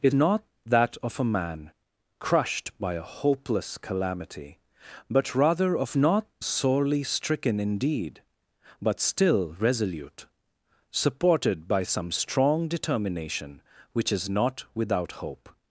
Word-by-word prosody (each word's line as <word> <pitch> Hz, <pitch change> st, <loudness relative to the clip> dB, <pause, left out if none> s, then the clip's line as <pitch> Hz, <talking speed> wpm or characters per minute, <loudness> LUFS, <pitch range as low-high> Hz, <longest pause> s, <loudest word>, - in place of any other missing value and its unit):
It 135 Hz, 0 st, +5 dB
not 175 Hz, +10 st, +4 dB, 0.2 s
that 120 Hz, 0 st, +4 dB
of 120 Hz, +4 st, -5 dB
a 130 Hz, -, +2 dB
man 85 Hz, -8 st, -3 dB, 0.5 s
crushed -, -, +1 dB
by 90 Hz, -2 st, -3 dB
a 85 Hz, -, -5 dB
hopeless 135 Hz, -, -1 dB
calamity, 90 Hz, -6 st, -6 dB, 0.5 s
but 135 Hz, -1 st, +2 dB
rather 170 Hz, +6 st, +4 dB
of 135 Hz, +1 st, -2 dB
not 170 Hz, +10 st, +4 dB
sorely 140 Hz, +1 st, +2 dB
stricken 135 Hz, -5 st, 0 dB
indeed, 105 Hz, +9 st, -2 dB, 0.6 s
but -, -, 0 dB
still 100 Hz, -, +3 dB
resolute, 105 Hz, -, -1 dB, 0.6 s
supported 140 Hz, -, +2 dB
by 100 Hz, -1 st, +2 dB
some 90 Hz, -1 st, -2 dB
strong 145 Hz, -, +2 dB
determination 90 Hz, -, -3 dB, 0.3 s
which 115 Hz, -2 st, +1 dB
is 100 Hz, 0 st, -1 dB
not 125 Hz, +7 st, 0 dB
without 100 Hz, -6 st, -1 dB
hope. -, -, -10 dB
120 Hz, 120 wpm, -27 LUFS, 90-145 Hz, 0.6 s, It